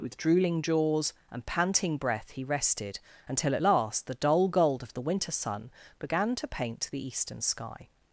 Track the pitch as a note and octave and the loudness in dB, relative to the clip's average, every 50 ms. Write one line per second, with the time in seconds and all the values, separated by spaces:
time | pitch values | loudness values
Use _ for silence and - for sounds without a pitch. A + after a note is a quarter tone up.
0 | - B2 - - - D#3+ E3+ F#3 F#3 F3 E3+ E3 D#3 E3+ D#3+ D#3+ D#3 D#3 D3+ D#3 | -8 -8 -8 -2 2 4 6 6 4 4 2 0 0 2 2 2 4 2 2 2
1 | D3+ - - _ _ _ - A#2+ - - - F3 F3 F#3 F#3+ - - E3+ D#3 C#3+ | 0 -2 -6 _ _ _ -10 -10 -8 -4 0 0 2 2 2 0 0 0 -2 0
2 | - B2+ A2+ A2 - - - C3+ C3 C3 D3 C3+ - - - - G#2+ G2+ G2 - | 0 0 -2 -2 -4 -10 -10 -10 -4 -2 -2 0 0 -2 -2 -2 -4 -8 -8 -10
3 | _ - - - - - C3+ - - C#3+ C3+ - D#3+ G3 F#3+ C3+ A2+ G#2+ - - | _ -16 -20 -20 -8 -6 -4 0 0 0 0 4 4 4 4 4 2 0 -4 -6
4 | - - C3 - - D3 D#3 F3 F#3 F#3+ E3 F#3 E3+ D3 C3+ B2 B2+ - - B2+ | -6 -6 -6 0 2 4 6 6 4 4 6 6 6 6 4 0 -6 -8 -8 -4
5 | B2+ D3+ F#3 G3 - - - - - A#2 G2+ G#2+ A2+ B2+ - - - - - _ | -2 -2 -2 -2 -2 -4 -6 -6 -4 -4 -4 -6 -8 -14 -18 -20 -20 -20 -12 _
6 | - C#3+ D#3+ F3 G#3 A3+ B3+ - - C4+ - - C3 A#2 A#2 - - - - C#3 | -4 -2 0 0 2 0 0 -4 -4 -6 -4 -4 -4 -4 -4 -6 -8 -6 -6 -6
7 | - C3 - - - - A#2+ A#2 - - - - A#2+ A2+ - - - _ _ _ | -6 -6 -6 -6 -6 -6 -6 -4 -4 -4 -4 -4 -8 -10 -10 -14 -18 _ _ _
8 | _ _ | _ _